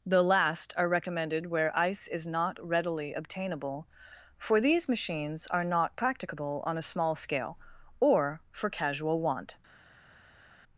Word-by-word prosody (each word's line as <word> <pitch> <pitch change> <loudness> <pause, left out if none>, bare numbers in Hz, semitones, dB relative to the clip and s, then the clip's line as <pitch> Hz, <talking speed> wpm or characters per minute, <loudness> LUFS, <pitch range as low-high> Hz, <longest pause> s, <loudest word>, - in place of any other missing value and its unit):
The 185 -1 +6
last 180 -3 +3
are 175 -1 +3
recommended 165 -2 -1
where 160 -2 0
ice 180 +4 +1
is 170 -1 -5
not 170 +2 -1
readily 170 -3 -2
obtainable, 155 -4 -6 0.5
for 220 -1 +3
these 325 +7 +4
machines 160 - -1
are 175 0 0
not 170 -2 +1
practicable 170 - -3
on 165 0 -2
a 160 - +1
small 160 -2 0
scale, - - -3 0.4
or 145 +3 +4
for 210 - -3
casual 155 -2 -1
want. 160 -1 -3
165 Hz, 135 wpm, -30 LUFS, 155-180 Hz, 0.5 s, The